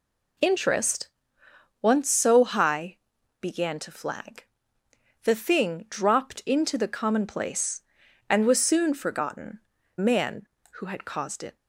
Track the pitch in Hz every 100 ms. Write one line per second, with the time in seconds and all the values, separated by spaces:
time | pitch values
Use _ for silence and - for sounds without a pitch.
0 | _ _ _ _ 339 370 - - - -
1 | - _ _ _ _ - _ _ 208 277
2 | 269 - 233 240 247 220 160 151 175 _
3 | _ _ _ _ 180 170 170 156 - -
4 | 156 - - - _ _ _ _ _ _
5 | _ _ - 226 - 349 196 165 - -
6 | 208 240 262 - - 277 311 262 208 -
7 | 220 220 202 - - - - - _ _
8 | _ _ _ 208 220 247 - 320 339 277
9 | 170 - 147 - - 208 _ _ _ -
10 | 202 233 135 - _ _ _ - 180 196
11 | - 156 143 - - _